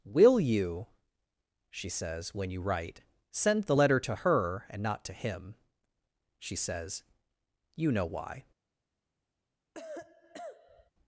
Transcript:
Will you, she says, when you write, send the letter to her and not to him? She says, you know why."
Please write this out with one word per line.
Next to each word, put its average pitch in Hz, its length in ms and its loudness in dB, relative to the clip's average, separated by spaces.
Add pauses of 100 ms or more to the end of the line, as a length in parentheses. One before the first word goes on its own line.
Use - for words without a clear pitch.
Will 208 360 8
you, 101 480 0 (800)
she - 200 -10
says, 85 440 -8
when 95 180 -4
you 92 100 -6
write, 87 400 -4 (300)
send 214 320 0
the 143 120 2
letter 135 280 6
to 117 140 -4
her 98 560 0
and 101 120 -8
not 107 240 -4
to 95 80 -12
him? 92 420 -8 (840)
She - 180 -10
says, 87 480 -8 (720)
you 156 160 0
know 98 140 2
why." 87 400 -10 (2500)